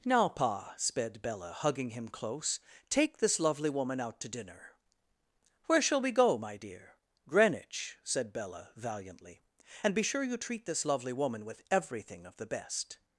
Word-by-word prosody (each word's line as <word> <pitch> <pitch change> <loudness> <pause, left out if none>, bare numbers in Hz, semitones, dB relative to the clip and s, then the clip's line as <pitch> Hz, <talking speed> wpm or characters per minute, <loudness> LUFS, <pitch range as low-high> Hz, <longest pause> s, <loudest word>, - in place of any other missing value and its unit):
'Now, 245 -6 +6
Pa,' - - -2
sped 115 -1 -1
Bella, 100 -8 -6
hugging 135 -5 -1
him 115 0 -8
close, 150 +6 -2 0.3
'take 300 +2 +3
this 215 -4 +5
lovely 155 -1 +2
woman 135 -2 -2
out 115 -3 -6
to - - -6
dinner.' - - -12 0.9
'Where 325 -4 +6
shall 285 +1 +5
we 265 -1 0
go, 245 - +7
my 105 -2 -8
dear?' 100 - -15 0.3
'Greenwich!' - - +3
said - - -1
Bella, - - -9
valiantly. 95 -7 -10 0.4
'And 210 - +4
be 220 - +3
sure 275 +7 +1
you 245 -2 -2
treat 230 -1 -6
this 165 -2 0
lovely 135 -3 0
woman 120 -5 -2
with 110 - -12
everything 110 - -1
of - - -18
the - - -8
best. - - -5
140 Hz, 170 wpm, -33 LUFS, -, 0.9 s, go